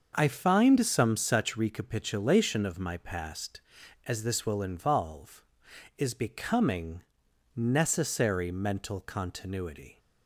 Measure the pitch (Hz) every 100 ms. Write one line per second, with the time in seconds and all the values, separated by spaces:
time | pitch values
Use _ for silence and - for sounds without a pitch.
0 | _ - 151 - 185 190 247 262 233 -
1 | 117 110 - 113 - 110 110 - 101 110
2 | - 104 107 208 208 110 101 85 90 87
3 | - 90 78 - - - _ - - -
4 | - 110 113 113 - 104 95 90 147 143
5 | 80 78 - - _ _ - - - -
6 | 135 - 113 - - 240 180 92 82 85
7 | _ _ _ _ _ - 117 135 160 -
8 | 147 - 117 92 87 90 101 98 - 98
9 | - 104 90 - 92 95 85 71 64 -
10 | _ _